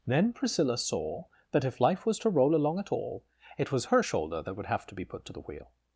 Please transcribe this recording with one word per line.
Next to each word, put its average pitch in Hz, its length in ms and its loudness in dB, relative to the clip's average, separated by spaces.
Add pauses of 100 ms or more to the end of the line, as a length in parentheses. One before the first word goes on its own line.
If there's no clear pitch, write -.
Then 175 260 2
Priscilla 143 440 0
saw 82 480 -4 (260)
that 139 140 2
if - 160 -2
life 156 240 4
was 220 140 0
to 233 100 2
roll 151 260 6
along 156 240 2
at - 120 -6
all 117 320 -4 (340)
it 143 140 0
was 127 140 0
her 240 200 2
shoulder 82 420 -2
that 95 120 -6
would 98 120 -8
have 107 200 -2
to - 80 -16
be 95 100 -6
put - 200 -12
to - 80 -14
the - 80 -10
wheel. - 300 -12 (240)